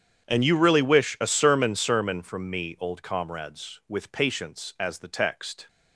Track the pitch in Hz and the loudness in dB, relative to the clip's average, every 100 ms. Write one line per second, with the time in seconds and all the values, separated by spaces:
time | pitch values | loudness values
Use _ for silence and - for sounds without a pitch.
0 | _ _ _ 120 135 160 170 156 135 151 | _ _ _ 2 4 4 6 6 6 4
1 | - - 110 - 147 139 123 101 - 117 | 4 -4 -4 4 4 4 2 -2 0 0
2 | 101 90 87 95 92 92 85 85 90 87 | 0 -4 -8 -10 -6 -6 -8 -8 -8 -8
3 | - 95 85 85 76 76 - - _ 101 | -6 -6 -4 -8 -10 -14 -18 -18 _ -8
4 | - - 139 - 80 - - - 92 85 | -8 -4 -2 -2 -10 -12 -16 -6 -6 -6
5 | - - 98 - - - - _ _ | -14 -4 -4 -4 -16 -16 -20 _ _